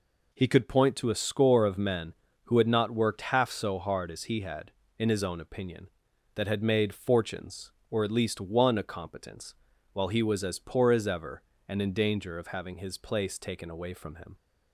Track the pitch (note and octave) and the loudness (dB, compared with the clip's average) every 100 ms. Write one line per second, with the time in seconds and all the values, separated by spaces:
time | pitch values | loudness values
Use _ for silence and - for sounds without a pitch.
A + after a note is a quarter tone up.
0 | _ _ _ - B2+ C3+ - C3 C3+ B2+ | _ _ _ 0 4 4 4 4 4 2
1 | A#2+ G#2+ - - C3+ B2 G#2 F#2+ G2+ F2+ | -2 -2 -4 4 6 6 4 2 -2 -2
2 | E2 - _ _ - A#2 A2+ A#2 A2+ A2 | -6 -14 _ _ 2 4 6 4 2 2
3 | A2 - - C3 B2 - G#2+ F#2+ G2 F#2+ | 0 0 0 2 2 -2 -4 -4 -2 -2
4 | F2 E2 - A2+ F#2+ D2+ - _ _ - | -2 -10 -6 -6 -6 -10 -12 _ _ -2
5 | A2+ G#2+ F#2+ E2+ D#2+ - F#2 E2 F2+ _ | 0 2 0 -4 -10 -10 -12 -12 -18 _
6 | _ _ _ - G#2 A2 A2 A2 G#2 - | _ _ _ -6 -2 0 2 2 2 -2
7 | - A#2+ G#2+ F2 F#2 - - _ _ A2 | 2 2 2 -10 -12 -16 -18 _ _ -2
8 | G#2 A2+ A2+ - F#2 A2+ B2+ G#2+ F#2+ - | 2 2 0 -2 0 4 4 4 -2 -10
9 | E2 - - - - _ _ _ _ G2 | -12 -14 -16 -16 -18 _ _ _ _ -2
10 | F#2 A2+ A2 G2+ F#2+ F2 - B2+ B2 A#2+ | 0 2 2 0 -2 -6 -4 2 4 4
11 | G2+ F2 D#2+ C#2 _ _ - G2 G2 F#2+ | 2 -4 -8 -14 _ _ -6 -2 -2 0
12 | G#2+ G#2 F#2 E2+ E2+ F#2+ F2 F2 F#2 - | 0 0 -4 -10 -8 -10 -10 -10 -10 -12
13 | - A2 F#2+ - - F#2 F2 E2 F2 F#2 | -4 -2 -2 -6 -10 -10 -10 -10 -10 -10
14 | - F2 F2 F2+ _ _ _ | -14 -14 -18 -20 _ _ _